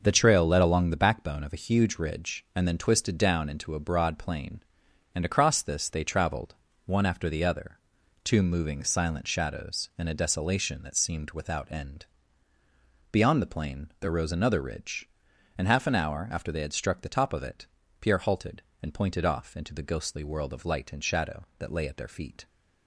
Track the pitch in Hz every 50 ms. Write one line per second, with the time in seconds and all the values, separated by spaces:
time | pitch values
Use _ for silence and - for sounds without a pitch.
0 | - 131 - - - 117 104 90 85 80 87 92 90 85 85 87 87 85 80 73
1 | 98 101 113 - _ 80 73 73 73 73 - - - - 113 117 117 101 - -
2 | 82 76 - - 82 - - - _ _ _ 92 90 87 85 85 - - 113 -
3 | - - 87 78 107 95 87 82 78 73 73 78 - - 78 76 76 - 87 87
4 | 82 82 78 - - - 82 76 67 - - - _ _ _ _ _ _ _ _
5 | _ _ _ 90 85 85 - - 143 156 - - - - 73 76 - - - 82
6 | 76 - - 98 90 80 71 62 - _ - _ _ _ _ _ _ - 92 101
7 | 101 92 82 - - 82 76 78 85 90 85 - - - - _ _ _ _ _
8 | _ _ _ _ _ - 120 107 95 87 87 85 80 76 73 69 71 - - 92
9 | 87 85 80 67 - - - 87 80 73 71 - - - - - - - _ -
10 | 85 82 80 - 85 80 - 80 76 87 95 98 - - 71 71 - 67 - -
11 | - - 85 78 76 73 - 80 - - 82 73 69 - - 78 71 69 71 76
12 | - _ _ _ _ _ _ _ _ _ _ _ _ _ _ _ _ _ _ _
13 | _ _ - 107 107 127 160 139 90 - - 82 76 71 65 69 76 - _ _
14 | - 87 82 85 80 76 85 85 107 127 107 80 67 64 55 - - - - -
15 | - _ _ _ _ _ _ _ _ _ _ - 92 101 117 127 - - 127 95
16 | 78 78 73 73 87 110 - 82 - - 78 78 76 73 - - - 98 92 -
17 | - - - 131 135 - - 73 65 - - - - _ _ _ _ _ _ _
18 | - 107 101 92 - - 98 - - - - - _ _ _ _ - 76 - -
19 | 104 95 90 90 82 87 73 - - - - 82 78 - 73 73 73 - - 78
20 | - - - 76 76 73 78 76 73 67 64 64 - 85 80 76 73 - - 71
21 | - - 90 85 78 - - - - _ _ _ - - - 85 78 67 - -
22 | - - - - 80 - - - - _ _ _ _ _ _ _ _